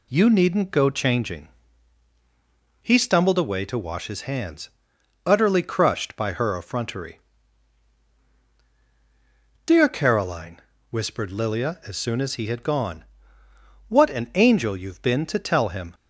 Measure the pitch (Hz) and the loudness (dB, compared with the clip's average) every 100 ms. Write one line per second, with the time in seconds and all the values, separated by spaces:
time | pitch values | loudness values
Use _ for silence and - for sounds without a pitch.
0 | _ 131 226 214 180 190 92 147 139 135 | _ 2 4 4 4 0 0 2 2 2
1 | 131 123 110 82 76 _ _ _ _ _ | 0 0 -2 -10 -14 _ _ _ _ _
2 | _ _ _ _ _ _ _ _ - 240 | _ _ _ _ _ _ _ _ 0 2
3 | - 180 185 180 131 95 98 123 87 85 | 4 4 4 2 0 -2 -2 -6 -6 -8
4 | - 101 - 135 90 73 - _ _ _ | -8 -10 -8 -6 -8 -10 -20 _ _ _
5 | _ _ - 202 214 185 170 - 160 87 | _ _ 2 4 4 2 -2 2 2 2
6 | - - 107 87 113 90 - 123 113 98 | -8 -6 -6 -2 -2 -2 -6 -6 -6 -10
7 | 82 - _ _ _ _ _ _ _ _ | -14 -16 _ _ _ _ _ _ _ _
8 | _ _ _ _ _ _ _ _ _ _ | _ _ _ _ _ _ _ _ _ _
9 | _ _ _ _ _ _ - 330 302 - | _ _ _ _ _ _ 2 4 4 2
10 | 135 113 92 85 82 85 _ _ _ 113 | 2 2 0 -8 -14 -20 _ _ _ -6
11 | 104 - 101 98 113 110 135 180 - 95 | -6 -6 -8 -4 -2 -2 -4 -8 -12 -8
12 | - 117 135 - 107 117 - 147 104 82 | -4 -4 -4 -6 -6 -6 -4 -2 -4 -8
13 | - _ _ _ _ _ _ - - 240 | -18 _ _ _ _ _ _ -20 0 2
14 | 302 127 117 180 240 214 113 95 95 90 | 4 0 -4 4 4 4 0 -4 -8 -4
15 | 127 127 160 202 - 156 110 98 87 - | 0 0 -2 -6 0 0 0 -4 -10 -14